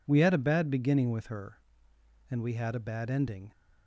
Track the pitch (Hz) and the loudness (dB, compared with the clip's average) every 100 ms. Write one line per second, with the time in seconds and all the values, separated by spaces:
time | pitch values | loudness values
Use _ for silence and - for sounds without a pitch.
0 | - 147 175 175 131 160 156 135 123 139 | 4 4 6 4 2 0 0 0 2 2
1 | 123 113 - 107 98 - _ _ _ _ | 2 -2 -6 -12 -12 -18 _ _ _ _
2 | _ _ _ 123 117 117 113 120 110 113 | _ _ _ -4 -4 -4 -4 -6 -6 -6
3 | 117 135 131 95 98 _ _ _ | -4 -2 -2 -4 -14 _ _ _